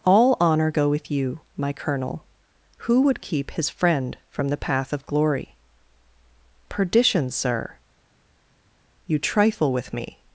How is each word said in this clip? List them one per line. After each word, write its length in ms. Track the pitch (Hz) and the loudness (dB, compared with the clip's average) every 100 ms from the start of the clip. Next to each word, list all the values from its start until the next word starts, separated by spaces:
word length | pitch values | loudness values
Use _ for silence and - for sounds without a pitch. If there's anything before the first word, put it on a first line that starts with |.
"All 320 | - 202 247 254 | 4 4 4 4
honor 320 | 170 156 156 | 2 2 2
go 200 | 151 147 | 2 2
with 220 | 147 - | 0 -2
you, 300 | 143 131 143 _ - | -2 -2 -6 _ -6
my 160 | 143 | -6
colonel. 520 | 143 - 139 127 156 _ _ _ _ _ _ | -4 -4 -2 -4 -8 _ _ _ _ _ _
Who 180 | - 240 | 0 2
would 220 | 277 - | 2 0
keep 300 | - 147 139 | -4 -4 -4
his 180 | - - | -6 -6
friend 480 | - 175 147 127 - _ | 0 0 2 -2 -8 _
from 200 | - 139 | -4 -2
the 100 | 143 | -2
path 340 | - 135 135 | -2 -4 -2
of 140 | 139 - | -8 -2
glory?" 500 | 147 151 135 - _ _ _ _ _ _ _ _ _ _ _ _ | 0 2 0 -6 _ _ _ _ _ _ _ _ _ _ _ _
"Perdition, 640 | - 185 220 247 180 127 | -4 2 4 4 0 -2
sir, 480 | - 127 120 - - _ _ _ _ _ _ _ _ _ _ _ _ - | -2 -2 -2 -6 -16 _ _ _ _ _ _ _ _ _ _ _ _ -4
you 140 | 151 | -4
trifle 520 | - 214 214 - 143 | 0 2 2 2 0
with 220 | 127 - | 0 -4
me." 300 | 120 113 - _ | -10 -10 -16 _